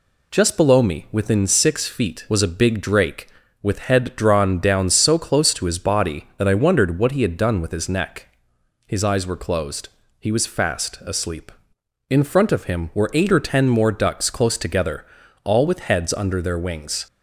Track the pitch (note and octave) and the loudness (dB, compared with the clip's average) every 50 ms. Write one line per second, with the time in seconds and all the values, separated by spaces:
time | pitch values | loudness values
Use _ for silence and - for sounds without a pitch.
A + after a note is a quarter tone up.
0 | _ _ _ _ _ _ - - G#3+ - - - E3 C#3 B2+ C3 B2 G2 D#2+ D2 | _ _ _ _ _ _ 0 2 2 2 2 4 6 6 6 6 6 2 -2 -4
1 | - - - G#2+ G#2 - A2+ G#2 G2 F#2+ - - - D#3 D3 - - - - - | -8 -6 -4 -4 0 0 2 2 2 2 2 2 2 2 0 0 -10 -10 -4 -4
2 | B2 F2 - - - - A2 G2+ G2+ F2 E2 - A#2+ A#2+ A2+ G2+ - - G2+ G#2 | -4 -4 -4 -10 -4 -2 0 0 0 -2 2 2 2 2 2 -2 -4 0 2 2
3 | F2+ D2+ - - - - _ _ _ _ _ _ - G2+ G2 - - - B2+ B2+ | 2 2 -4 -12 -20 -20 _ _ _ _ _ _ -4 -4 -4 -4 -2 2 2 2
4 | B2 - - - A2 G#2+ G2+ G2+ G2+ F#2+ F#2+ F2 F2 G2 G2 F#2+ F#2+ F2+ - - | 2 0 -6 0 2 4 4 4 4 2 0 2 2 2 2 2 2 2 2 2
5 | - D3+ D#3 E3 - - C#3 C#3+ D#3 - - - F#2 F2 E2+ F2 - F#2+ G2+ G#2 | 4 2 2 0 0 0 0 2 2 2 -2 -2 -4 -4 -4 -2 -2 0 0 2
6 | G2 F2 D2 D#2 - _ _ _ G2+ G2 G2 G#2 C3 E3+ F#3+ C#3+ G2+ E2+ E2+ F2 | 0 -2 -4 -8 -12 _ _ _ 0 2 2 2 2 2 4 2 2 0 0 0
7 | A2+ B2+ C#3 C#3 A#2+ F2+ E2+ E2+ G#2+ A#2 A2+ F#2 E2 D#2+ - E2+ - - F#2+ F#2+ | 0 0 2 0 -2 -2 0 -2 -2 0 0 -2 -4 -4 -6 -8 -4 -4 -4 -4
8 | E2 - - - - _ _ _ _ _ _ _ _ _ _ _ _ _ A2+ F#2+ | -4 -6 -10 -20 -20 _ _ _ _ _ _ _ _ _ _ _ _ _ -4 -2
9 | G#2 G#2 G2+ G2 F2 F2+ F2+ D#2+ - - F2 E2 D2+ C#2+ C#2+ - - - _ _ | 0 0 0 -2 -2 -4 -8 -8 -4 -4 -4 -4 -4 -6 -10 -12 -14 -16 _ _
10 | _ _ _ _ - A2 G#2+ A2+ - - - - G2 E2 C2 - - - - - | _ _ _ _ -6 -2 -2 -2 -2 -4 -2 -4 -2 -2 -2 -6 -8 -10 -10 -14
11 | - F#2 F#2+ - - F2 E2 D2+ - - - _ _ _ _ _ _ _ _ _ | -12 -8 -8 -6 -6 -6 -8 -10 -14 -20 -20 _ _ _ _ _ _ _ _ _
12 | _ _ C3 C#3+ C#3+ - - F#3 G#3+ G#3+ D#3 G#2+ - - F2 F2 E2+ E2 - G#2 | _ _ 0 0 0 2 2 2 2 2 0 -4 -2 -6 -4 -4 -6 -6 -2 -2
13 | G#2 - - D3+ F#3+ G#3 - - - - - C3+ C3+ C3 A#2+ A2+ A2 A2 G2+ - | -2 0 0 0 2 2 2 0 0 0 0 2 2 2 2 2 2 0 0 0
14 | G#2 F2+ - - - - - - A#2 A#2 - - - F2 - F#2+ F2 E2+ C#2+ - | -2 -2 -2 -4 -8 -8 -2 0 0 0 0 -4 -6 -4 -2 -2 -2 -2 -6 -8
15 | - _ - _ - _ _ _ _ G2 G#2 A#2 C#3+ E3 A2+ - - - A2 F2 | -12 _ -20 _ -20 _ _ _ _ 0 2 2 2 0 -2 -6 -2 -2 0 0
16 | E2+ - - - G#2 F#2+ F#2 F#2 E2 F2+ F2 E2+ F2 F2+ E2+ D#2 D2 - - - | 0 -4 -4 -2 -2 -2 -2 -2 -2 -4 -4 -4 -4 -6 -8 -8 -10 -10 -10 -10
17 | - _ _ _ | -10 _ _ _